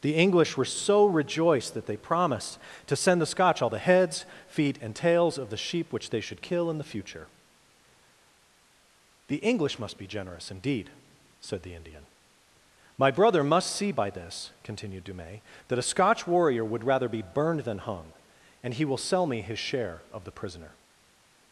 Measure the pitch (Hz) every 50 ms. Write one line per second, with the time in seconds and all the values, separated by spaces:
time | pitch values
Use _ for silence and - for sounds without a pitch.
0 | - 143 151 160 175 202 180 170 156 - - - 127 - - - - - 202 208
1 | 208 208 180 156 143 - - 156 165 170 156 120 - - - 117 - - 104 107
2 | - - 165 170 180 160 123 98 - - - - - - - - - - 143 -
3 | - 190 180 175 156 - - - 185 180 156 - 135 117 113 104 - 175 180 185
4 | 185 170 160 - - - - - - - - - 151 139 131 - - 110 110 -
5 | - 170 170 170 175 165 - 139 127 101 110 107 - - - 170 165 - - 147
6 | - - - 113 101 - 101 - - - 180 175 170 165 165 156 139 - - 104
7 | 92 - - 82 78 - _ _ _ _ _ _ _ _ _ _ _ _ _ _
8 | _ _ _ _ _ _ _ _ _ _ _ _ _ _ _ _ _ _ _ _
9 | _ _ _ _ _ - 139 143 - 220 254 214 151 123 - - 110 98 - -
10 | 101 92 104 104 95 92 87 85 - - 98 90 90 135 143 110 90 - - -
11 | _ _ _ _ _ _ _ _ - - 110 90 - 92 87 82 80 80 78 76
12 | 71 _ _ _ _ _ _ _ _ _ _ _ _ _ _ _ _ _ _ -
13 | 135 135 123 170 202 233 190 160 143 143 160 180 185 - - - 202 202 175 -
14 | 101 101 - 90 87 98 - - - - - _ - - 107 98 - 101 95 95
15 | 87 98 92 90 85 82 101 110 _ - - - - - 131 120 123 - - -
16 | 185 202 226 - - 175 175 180 170 151 127 113 113 107 110 110 110 135 135 131
17 | 127 117 117 110 104 90 - 143 151 165 165 151 113 120 104 95 - 117 101 87
18 | 80 80 - - _ _ _ _ _ _ _ _ - 123 110 120 156 139 135 120
19 | - - 190 185 180 156 123 113 98 98 113 101 - - - 131 113 92 82 82
20 | - - - 107 90 98 - - - 98 80 82 82 76 - _ _ _ _ _
21 | _ _ _ _ _ _ _ _ _ _